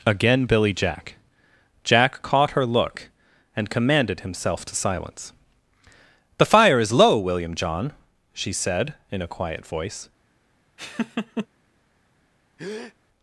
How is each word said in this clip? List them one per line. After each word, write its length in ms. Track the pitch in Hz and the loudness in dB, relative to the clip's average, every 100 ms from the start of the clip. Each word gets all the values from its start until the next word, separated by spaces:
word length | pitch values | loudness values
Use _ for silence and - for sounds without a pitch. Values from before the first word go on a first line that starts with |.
Again 400 | 117 101 113 131 | 0 2 2 2
Billy 280 | 123 113 107 | 2 2 2
Jack 440 | 95 92 - - - _ _ _ _ _ _ | 0 -4 -4 -16 -20 _ _ _ _ _ _
Jack 400 | - 117 127 - | 4 4 4 0
caught 280 | - 139 147 | 0 2 2
her 140 | 147 | 0
look, 460 | 123 117 82 - - _ _ _ _ | 0 0 -2 -6 -20 _ _ _ _
and 140 | - 104 | -6 -4
commanded 520 | 123 123 151 113 - | 0 2 2 0 -4
himself 440 | 95 90 101 85 | -8 -6 -4 -4
to 100 | - | -6
silence. 560 | - 104 87 80 - - _ _ _ _ _ _ _ _ _ _ - | -4 -4 -4 -8 -14 -20 _ _ _ _ _ _ _ _ _ _ 0
"The 60 | |
fire 340 | 147 214 214 127 | 4 6 6 4
is 120 | 104 | 2
low, 280 | 120 226 127 | 6 6 4
William 340 | 92 90 85 | 0 -2 -4
John," 400 | 85 87 82 131 - _ _ _ | -4 -4 -4 -6 -10 _ _ _
she 220 | - - | -10 -8
said, 400 | 92 - 90 131 - _ | -4 -2 -2 -4 -8 _
in 100 | 98 | -8
a 60 | 87 | -8
quiet 380 | - 87 80 - | -8 -8 -8 -8
voice. 420 | 80 90 - - _ _ _ _ _ _ _ - - 226 - 214 - - _ _ _ _ _ _ _ _ _ _ _ 175 214 240 _ _ _ | -8 -8 -10 -18 _ _ _ _ _ _ _ -16 -10 -8 -8 -10 -12 -12 _ _ _ _ _ _ _ _ _ _ _ -14 -12 -16 _ _ _